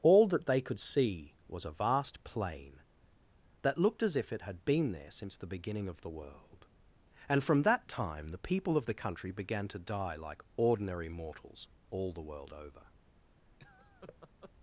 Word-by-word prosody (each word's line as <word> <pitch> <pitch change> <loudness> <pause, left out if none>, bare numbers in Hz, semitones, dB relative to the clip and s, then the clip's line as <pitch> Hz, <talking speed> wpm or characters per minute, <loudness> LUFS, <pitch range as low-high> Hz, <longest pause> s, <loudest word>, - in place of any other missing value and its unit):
All 195 +8 +11
that 170 -5 +1
they 130 -1 +5
could 125 - -5
see 95 - +1
was - - -8
a - - -6
vast 135 - +1
plain, 75 - -6 0.8
that 135 +3 +3
looked 210 +6 +3
as 205 -9 +2
if - - 0
it 110 -5 -5
had 95 -2 -10
been 140 - +3
there 75 -2 -13
since 100 -3 -5
the 95 - -11
beginning 95 +2 -5
of 85 - -12
the - - -10
world. 75 -3 -15 0.6
And 140 -1 +4
from 145 0 +5
that 235 +3 +5
time 80 - -5
the 90 - -9
people 180 - +1
of - - +1
the 115 - -1
country 95 0 -6
began 100 +1 -4
to 105 0 -9
die 95 -2 -4
like 75 -1 -11
ordinary 100 -8 +2
mortals 80 -2 -11 0.2
all 95 -2 -4
the 85 - -10
world 75 -2 -12
over. 75 -2 -17
95 Hz, 170 wpm, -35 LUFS, 80-135 Hz, 0.8 s, All